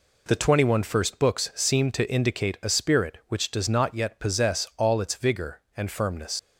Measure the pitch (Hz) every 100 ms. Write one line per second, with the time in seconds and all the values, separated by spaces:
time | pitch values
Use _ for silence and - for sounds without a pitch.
0 | _ _ - 120 - 147 127 110 101 110
1 | 95 - 135 - - - - 135 135 -
2 | 120 127 120 - 101 - 104 - - 147
3 | 82 - _ 110 - 113 95 113 131 113
4 | 110 _ 104 95 113 98 - - 110 113
5 | 98 - 127 101 78 - _ - 104 -
6 | 104 82 76 - _